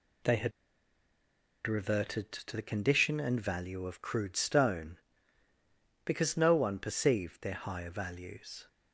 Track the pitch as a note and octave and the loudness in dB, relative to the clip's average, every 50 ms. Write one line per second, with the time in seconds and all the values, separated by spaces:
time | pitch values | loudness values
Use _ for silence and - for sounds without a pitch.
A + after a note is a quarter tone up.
0 | _ _ _ _ _ B2 A#2+ A2 - A2+ - _ _ _ _ _ _ _ _ _ | _ _ _ _ _ 2 2 2 0 -4 -6 _ _ _ _ _ _ _ _ _
1 | _ _ _ _ _ _ _ _ _ _ _ _ - A2+ A2 G#2+ G2 - G#2+ G#2 | _ _ _ _ _ _ _ _ _ _ _ _ -4 -2 -2 -2 0 0 0 0
2 | G#2 - - A2 G2+ _ - - - - - G#2+ - - A2 G#2 G2+ C3+ C#3+ - | 0 0 -4 -6 -6 _ -12 -14 -12 -8 -8 -8 -6 -2 -2 2 2 4 4 4
3 | - - D3+ D3+ C#3+ B2+ B2 A#2+ G2+ G2+ F2+ F2+ F2+ F2+ F#2 F#2 F#2 F2+ - - | 4 2 0 -2 0 0 0 0 0 -2 -2 -2 -4 -6 -6 -6 -6 -6 -8 -8
4 | - - - A#2 G#2 F#2 - - - - - D3 C3+ A2+ F#2+ E2 D#2 D#2+ F2 - | -8 -4 -2 -2 -2 -2 -4 -4 -4 2 4 4 4 4 0 -2 -6 -10 -14 -16
5 | _ _ _ _ _ _ _ _ _ _ _ _ _ _ _ _ _ _ _ _ | _ _ _ _ _ _ _ _ _ _ _ _ _ _ _ _ _ _ _ _
6 | _ - D#3 - E3 - - E3 D#3+ E3 E3+ D#3 B2+ G2+ G2 F#2+ - A2 - - | _ -4 0 2 0 0 4 4 6 6 6 6 4 2 0 -2 -4 -4 -4 4
7 | - D3 B2 G#2 F2+ E2 - _ - G2 F2+ - - G#2 F#2 F2 F2 F2 F2 G2+ | 4 4 4 4 0 -6 -10 _ -6 -6 -6 -4 -6 -6 -6 -6 -6 -6 -6 -6
8 | F#2+ F2+ F2 F2 F2+ F2+ G2 G#2 - - - - - _ _ _ _ _ | -6 -6 -6 -10 -12 -12 -14 -14 -14 -14 -14 -16 -16 _ _ _ _ _